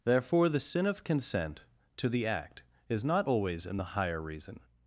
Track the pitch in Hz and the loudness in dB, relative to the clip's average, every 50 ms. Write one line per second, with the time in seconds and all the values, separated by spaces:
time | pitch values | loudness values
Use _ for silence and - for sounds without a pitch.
0 | _ 117 123 127 123 - 170 170 170 170 147 139 - - - 175 185 202 190 - | _ 4 2 2 2 2 4 4 4 4 4 2 0 0 0 0 0 0 -2 -4
1 | - - 156 143 120 - - 95 82 78 76 - - _ _ _ _ _ _ - | -2 0 0 0 0 0 -2 -2 -2 -2 -6 -10 -18 _ _ _ _ _ _ -4
2 | - 123 117 123 110 110 107 85 76 - - - - _ _ _ _ _ 120 107 | -2 0 0 0 0 0 -2 -4 -4 -8 -18 -20 -20 _ _ _ _ _ -2 0
3 | 110 147 165 196 196 151 127 110 98 92 87 82 87 92 98 98 90 - - 104 | 2 2 2 2 2 2 2 2 2 0 -2 -4 -4 -4 -4 -4 -4 -2 -2 -2
4 | 95 87 85 80 80 78 78 78 - - - - _ _ _ _ _ | -2 0 -2 -4 -6 -6 -8 -10 -12 -14 -16 -16 _ _ _ _ _